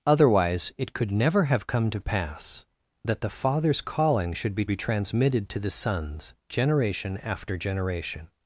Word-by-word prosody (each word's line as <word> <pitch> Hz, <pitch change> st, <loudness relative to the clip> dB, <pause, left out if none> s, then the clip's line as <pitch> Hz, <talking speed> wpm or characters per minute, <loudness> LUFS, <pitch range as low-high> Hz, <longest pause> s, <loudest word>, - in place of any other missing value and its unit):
Otherwise 100 Hz, -, +5 dB
it -, -, -5 dB
could 115 Hz, -4 st, -2 dB
never 160 Hz, -, +4 dB
have 130 Hz, -8 st, +1 dB
come 115 Hz, -3 st, +1 dB
to 105 Hz, -2 st, -4 dB
pass 90 Hz, -7 st, -4 dB, 0.4 s
that -, -, -2 dB
the -, -, -2 dB
father's 145 Hz, +2 st, +1 dB
calling 150 Hz, -, +1 dB
should 100 Hz, +4 st, -3 dB
be 105 Hz, -, 0 dB
be 100 Hz, -1 st, -1 dB
transmitted 110 Hz, +2 st, +1 dB
to -, -, -4 dB
the 100 Hz, -1 st, -3 dB
sons 80 Hz, -9 st, -1 dB, 0.2 s
generation 115 Hz, -8 st, +1 dB
after 100 Hz, -3 st, -5 dB
generation. 90 Hz, -4 st, -4 dB
105 Hz, 155 wpm, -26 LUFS, 95-130 Hz, 0.4 s, Otherwise